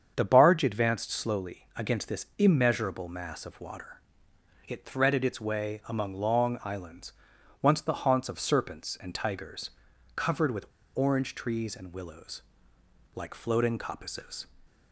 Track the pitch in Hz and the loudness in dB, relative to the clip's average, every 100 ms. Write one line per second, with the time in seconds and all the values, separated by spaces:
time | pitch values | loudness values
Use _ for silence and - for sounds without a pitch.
0 | _ - 107 127 156 170 127 104 117 117 | _ -4 6 10 10 6 2 2 0 0
1 | - - 117 104 92 - _ - 110 113 | -4 -6 -2 -2 -2 -12 _ -8 -2 -2
2 | - 101 - - 202 151 123 113 104 90 | -2 -8 -8 4 6 8 4 2 -2 -4
3 | 90 90 85 80 101 - 87 - - - | -8 -8 -8 -10 -12 -12 -12 -12 -14 -20
4 | _ _ _ _ _ _ - 120 - 131 | _ _ _ _ _ _ -10 -10 -8 2
5 | 135 139 127 - 107 107 107 107 - 113 | 2 4 0 -2 -4 -2 -4 -6 -4 -2
6 | 101 95 107 117 120 120 101 101 82 85 | -2 0 2 4 2 0 -4 -6 -8 -14
7 | - _ - - - _ 139 151 - - | -18 _ -20 -20 -20 _ 2 2 -2 0
8 | 135 127 - 87 - 139 - 78 - - | 2 2 0 -8 0 0 0 -12 -12 -10
9 | 92 87 110 95 78 - - _ _ _ | -10 -4 -4 -4 -10 -12 -14 _ _ _
10 | - - - 151 147 107 - _ _ - | -14 -4 -2 0 0 -2 -8 _ _ 0
11 | 135 135 131 - 123 113 113 - 92 90 | 2 2 -2 -4 -4 -2 -4 -8 -10 -8
12 | 87 80 - - _ _ - _ _ - | -10 -12 -14 -16 _ _ -20 _ _ -20
13 | - - 85 - - 113 117 117 - - | -14 -10 -10 -8 0 2 2 0 -6 -8
14 | - - - - - - - _ _ | -10 -12 -12 -16 -16 -20 -20 _ _